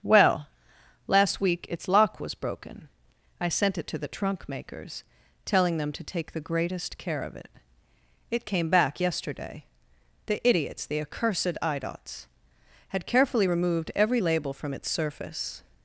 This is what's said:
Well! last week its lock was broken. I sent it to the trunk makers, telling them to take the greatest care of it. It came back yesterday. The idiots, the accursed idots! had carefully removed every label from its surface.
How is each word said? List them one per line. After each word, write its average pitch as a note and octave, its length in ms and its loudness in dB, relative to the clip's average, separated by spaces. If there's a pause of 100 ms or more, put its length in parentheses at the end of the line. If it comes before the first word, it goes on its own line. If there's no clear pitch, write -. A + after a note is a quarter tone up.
Well! F#3 440 6 (580)
last G3 340 4
week F3 300 0
its - 180 -6
lock G3+ 320 4
was - 140 -6
broken. - 540 -8 (520)
I F3 100 -2
sent G3 280 0
it E3+ 100 -6
to D3+ 120 -6
the D3 80 -4
trunk - 420 -4
makers, - 540 -10 (420)
telling F3+ 320 2
them D3 140 -2
to D3 120 -10
take - 300 -6
the D#3 80 -6
greatest E3+ 560 -2
care D3+ 260 -4
of D#2 120 -8
it. - 140 -12 (840)
It A#3 140 -2
came E3+ 240 0
back D#3+ 320 4
yesterday. - 640 -4 (640)
The - 220 -2
idiots, E3 380 0
the D3+ 160 -2
accursed F3+ 600 -2
idots! - 640 -6 (640)
had F#3+ 160 -4
carefully B3 400 4
removed F3 520 2
every A3 260 4
label D#3+ 320 0
from C#3+ 220 -6
its - 180 -6
surface. - 720 -6 (200)